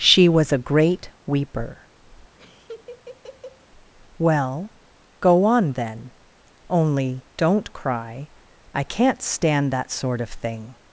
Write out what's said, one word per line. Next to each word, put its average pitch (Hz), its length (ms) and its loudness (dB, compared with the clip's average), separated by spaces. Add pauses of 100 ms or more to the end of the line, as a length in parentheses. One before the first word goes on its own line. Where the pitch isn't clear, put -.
She 185 240 6
was 160 240 4
a 143 60 2
great 156 540 0 (160)
weeper. 139 540 -4 (2250)
"Well, 156 520 0 (500)
go 180 240 4
on, 214 300 2
then. 117 360 -8 (580)
Only, 139 560 0 (120)
DON'T 185 380 0
cry; 120 560 -8 (440)
I - 80 -2
can't - 400 0
stand 143 480 0
that 127 220 -4
sort 123 300 -4
of 113 80 -6
thing." 117 460 -10 (160)